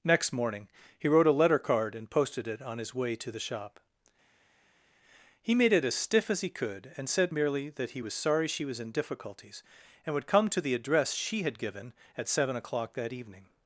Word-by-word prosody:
Next 170 -3 +4
morning 115 -5 -3 0.3
he - - -2
wrote 160 +2 +7
a 150 -2 +6
letter 160 +1 +6
card 110 -1 0
and 110 -1 -12
posted 145 -6 0
it 110 +1 -6
on 115 -3 -8
his 115 +2 -8
way 125 -2 -2
to 120 +2 -8
the 110 - -9
shop. 105 -2 -7 1.6
He 230 - +1
made 240 -2 +6
it 180 -5 +6
as - - +1
stiff 220 0 +2
as 200 -4 +1
he 185 - -3
could 100 - -7
and 135 -1 -7
said 180 -1 +2
merely 145 -1 -1
that 130 -5 -6
he 130 - -8
was 105 -3 -7
sorry 155 +1 +1
she 155 0 -3
was 125 -4 -6
in 115 -1 -9
difficulties - - -7 0.4
and 155 - -4
would 145 - -3
come 210 +2 +5
to 190 -2 +1
the 135 -6 0
address 140 +7 +2
she 220 -3 -2
had 150 - -3
given 110 +2 -8 0.2
at - - -5
seven 135 -3 +2
o'clock 115 -1 -5
that 120 -1 -5
evening. 100 -6 -13
135 Hz, 215 wpm, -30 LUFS, 115-160 Hz, 1.6 s, wrote